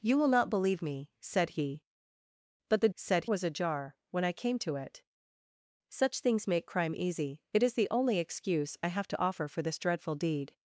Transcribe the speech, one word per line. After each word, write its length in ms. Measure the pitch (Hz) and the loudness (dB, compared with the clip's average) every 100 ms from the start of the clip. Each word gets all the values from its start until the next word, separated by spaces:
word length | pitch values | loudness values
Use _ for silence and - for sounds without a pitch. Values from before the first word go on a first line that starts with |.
"You 140 | 214 277 | 2 4
will 100 | 294 | 4
not 220 | 247 - | 4 2
believe 320 | 202 190 185 | 0 2 0
me," 300 | 156 139 143 _ | -4 -6 -10 _
said 300 | - 190 170 | -4 -2 0
he; 320 | - 143 143 _ _ _ _ _ _ _ _ _ | -2 -4 -4 _ _ _ _ _ _ _ _ _
"but 120 | 208 | 2
the 80 | 226 - | 2 0
said 300 | - 180 226 | -2 -2 0
was 160 | 196 | -2
ajar 540 | 180 151 175 147 139 _ _ | -2 -2 -2 -2 -6 _ _
when 120 | 180 | -2
I 80 | 180 | -2
came 280 | - 240 247 | -2 -4 -2
to 160 | - 139 | -2 -4
it. 260 | 135 - _ _ _ _ _ _ _ _ _ | -6 -14 _ _ _ _ _ _ _ _ _
Such 300 | - 262 - | -2 -2 2
things 260 | 247 220 - | 2 2 2
make 200 | 175 - | 0 0
crime 280 | 185 165 | -2 -2
easy; 480 | 160 180 165 143 143 _ | 0 -2 -2 -4 -6 _
it 100 | 214 | 4
is 120 | 247 | 4
the 140 | - 208 | 4 2
only 280 | 240 262 190 | 2 2 2
excuse 600 | 165 - - 165 147 - | -2 -6 0 0 0 -4
I 60 | 175 | -4
have 200 | 185 196 | -2 -4
to 120 | - | -2
offer 300 | 180 - 147 | -2 -2 -4
for 140 | - | -2
this 160 | 156 - | -4 -2
dreadful 360 | 180 175 - | -2 -2 -2
deed." 400 | 147 170 147 139 _ _ | -2 0 -2 -4 _ _